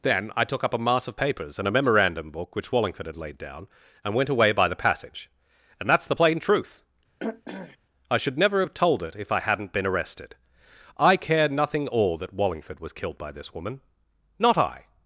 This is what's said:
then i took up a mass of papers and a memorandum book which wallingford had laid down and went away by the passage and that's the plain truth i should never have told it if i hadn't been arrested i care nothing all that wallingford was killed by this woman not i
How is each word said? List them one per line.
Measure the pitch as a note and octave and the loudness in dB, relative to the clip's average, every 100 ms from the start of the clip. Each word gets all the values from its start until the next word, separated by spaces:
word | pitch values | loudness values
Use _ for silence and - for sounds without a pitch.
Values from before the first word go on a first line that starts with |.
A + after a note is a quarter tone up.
then | C#3 G2 G#2 | 0 0 -2
i | - | -4
took | A#2 C3+ | -2 -2
up | B2+ | -2
a | A#2 | 0
mass | A#2 B2 - | 2 0 -2
of | |
papers | - D3 - D2+ D2+ | -4 -4 -4 -8 -4
and | G2 | 0
a | |
memorandum | A#2 C3+ G#2+ F#2+ D#2+ D#2 | 2 4 4 4 0 -10
book | D#2 F2+ | -10 -6
which | G#2 - | -8 -2
wallingford | B2 G#2 - E2 | 0 0 -4 -12
had | D#2+ | -10
laid | D#2 C#2+ | -12 -12
down | D2 C#2+ F#2+ _ _ _ | -14 -14 -18 _ _ _
and | G#2 | -2
went | A2 C#3 | 0 0
away | B2+ G#2+ | 4 4
by | G2 F2+ | 6 2
the | |
passage | F2 A#2 - C2+ - - _ _ _ _ _ | 4 0 0 -6 -18 -20 _ _ _ _ _
and | G#2 | 0
that's | E3 - | 0 2
the | |
plain | C#3 E3 E3 | 2 4 2
truth | - G3+ - - _ _ _ _ A3+ - - F#3+ E3 - _ _ _ | 2 0 0 -16 _ _ _ _ -8 -8 -14 -14 -16 -20 _ _ _
i | A#2 | -2
should | - C3 | -2 0
never | G3+ G3 | 2 2
have | F#2 | -2
told | - F3 C#3+ | 0 2 2
it | D#2+ G2+ | -4 -10
if | G2+ | -4
i | G#2+ | -2
hadn't | - G2+ G2+ | 0 -2 -2
been | G2+ F#2+ | -2 0
arrested | F#2 D#2+ - - - _ _ _ - - - | -2 -2 -10 -16 -20 _ _ _ -20 -20 2
i | D#3 F#3+ | 4 4
care | - D#3+ D3+ | 2 2 2
nothing | C#3 D3 D3+ C#3 | 0 0 -2 0
all | A#2+ G2 E2 | 2 2 0
that | F#2 | -6
wallingford | F#2+ G2+ D#2 - C#2+ | 0 0 0 -10 -12
was | D#2 | -12
killed | - F2+ D2 | -8 -8 -8
by | D2+ | -10
this | D2 D2 | -10 -12
woman | E2 F2+ C3+ _ _ _ _ _ _ | -10 -10 -10 _ _ _ _ _ _
not | A#3 F#3 | 2 4
i | F2 B1+ _ _ | 0 -2 _ _